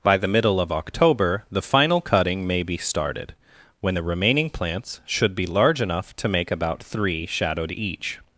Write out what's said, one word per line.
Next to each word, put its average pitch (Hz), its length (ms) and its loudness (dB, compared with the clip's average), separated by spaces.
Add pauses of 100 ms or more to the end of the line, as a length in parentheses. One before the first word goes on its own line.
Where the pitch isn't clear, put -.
By 98 140 6
the 95 100 0
middle 104 320 2
of 85 120 -2
October 101 800 2
the 95 100 0
final 156 400 2
cutting 92 460 0
may 90 160 0
be 87 140 -4
started, - 580 -6 (460)
when 92 160 0
the 87 80 0
remaining 107 460 2
plants 87 560 -6
should 101 300 0
be 92 100 -2
large 117 360 2
enough 90 360 -4
to - 120 -2
make 90 220 0
about 82 300 -2
three 92 440 -2
shadowed 82 480 -2
each. - 480 -8 (160)